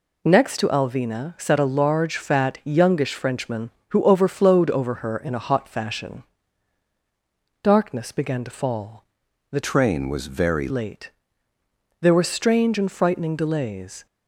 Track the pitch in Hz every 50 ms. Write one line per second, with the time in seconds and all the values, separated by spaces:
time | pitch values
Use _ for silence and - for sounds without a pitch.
0 | _ _ _ _ _ 165 175 220 277 - - - - - - 139 135 127 123 135
1 | 123 113 110 113 131 170 170 - - - 151 143 143 131 131 143 143 147 156 160
2 | 165 156 - - - - 151 135 131 131 - - _ 147 147 156 175 185 185 156
3 | 135 - - - - 131 127 120 - - 117 110 113 117 _ _ _ _ - 214
4 | - - 196 180 190 180 - - 196 190 185 180 170 - - 135 127 123 120 -
5 | - 113 110 110 - 139 123 113 - - 139 131 - - - 120 110 117 - -
6 | - - - - - _ _ _ _ _ _ _ _ _ _ _ _ _ _ _
7 | _ _ _ _ _ _ _ _ _ _ _ _ - 208 202 214 208 - - 117
8 | 110 - - - 143 139 131 123 120 113 - - - 131 120 110 101 107 110 -
9 | _ _ _ _ _ _ _ _ _ _ - 143 - - - 143 131 113 85 71
10 | 67 65 71 69 67 73 67 69 87 85 82 76 69 - 131 123 110 101 - _
11 | - - _ _ _ _ _ _ _ _ _ _ _ _ _ _ _ _ _ _
12 | 165 175 170 175 170 - - - - 233 226 233 226 233 220 208 202 190 - -
13 | 180 175 180 - 170 160 160 147 160 151 160 151 135 110 101 95 92 95 - -
14 | - _ _ _ _